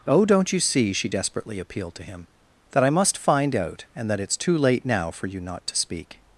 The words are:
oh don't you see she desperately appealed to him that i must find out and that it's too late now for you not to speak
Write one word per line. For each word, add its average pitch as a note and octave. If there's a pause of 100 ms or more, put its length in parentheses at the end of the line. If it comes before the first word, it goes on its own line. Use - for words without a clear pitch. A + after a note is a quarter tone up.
oh F3
don't F#3+
you F#3
see A2
she G#2+
desperately G2+
appealed F2
to F#2
him F2 (440)
that C3
i C3+
must F3+
find C#3+
out F2 (100)
and A2+
that G#2
it's G2
too F3
late C3
now F#2+
for -
you F#2+
not F2+
to -
speak - (200)